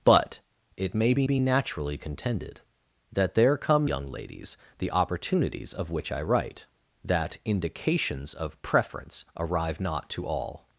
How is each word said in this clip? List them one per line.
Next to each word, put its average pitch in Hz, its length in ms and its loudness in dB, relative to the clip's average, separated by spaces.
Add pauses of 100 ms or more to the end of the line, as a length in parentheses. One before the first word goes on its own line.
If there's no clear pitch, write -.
"But, - 360 6 (380)
it 95 180 -2
may 113 180 4
be 135 160 2
be 135 160 0
naturally 127 600 0
contended, 78 640 -6 (500)
that 95 220 2
there 127 220 6
come 151 300 2
young 71 220 -2
ladies - 500 -10 (220)
the 90 140 -2
opportunities 90 800 0
of 80 180 -6
which 80 220 -4
I 67 100 -2
write; 82 440 -2 (380)
that 85 400 -2
indications 87 920 -2
of 80 280 -6
preference - 640 -2 (120)
arrive 82 440 -2
not 85 300 -4
to - 160 -6
all. - 400 -6 (120)